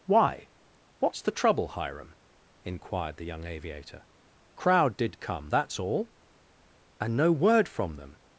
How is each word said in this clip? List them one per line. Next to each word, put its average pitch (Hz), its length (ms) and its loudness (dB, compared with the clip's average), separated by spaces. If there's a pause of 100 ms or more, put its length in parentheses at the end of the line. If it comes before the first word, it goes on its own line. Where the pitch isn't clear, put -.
"Why, 185 440 2 (500)
what's - 220 0
the 208 100 0
trouble, 131 380 2
Hiram?" 71 460 -8 (480)
inquired 87 540 -6
the 85 80 -10
young 82 200 -10
aviator. 78 580 -12 (520)
"Crowd 170 420 4
did 113 220 -2
come, 76 300 -8
that's 135 320 0
all." 123 300 -2 (920)
"And 113 160 -2
no 160 160 4
word 196 360 4
from 82 280 -4
them?" 69 220 -14 (200)